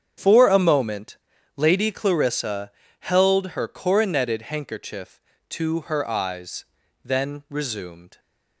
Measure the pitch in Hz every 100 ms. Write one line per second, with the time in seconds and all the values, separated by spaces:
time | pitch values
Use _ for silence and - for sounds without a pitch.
0 | _ - 190 226 247 196 180 143 113 104
1 | 107 - _ _ _ - 156 185 214 -
2 | 202 170 127 - 113 101 101 _ _ _
3 | - 180 190 190 185 139 113 - 180 202
4 | 214 151 120 113 - 151 143 107 - 101
5 | 92 _ _ _ _ - 160 165 - 151
6 | 123 107 95 90 90 - - _ _ _
7 | 123 131 139 143 _ 143 139 110 90 85
8 | 87 - _ _ _ _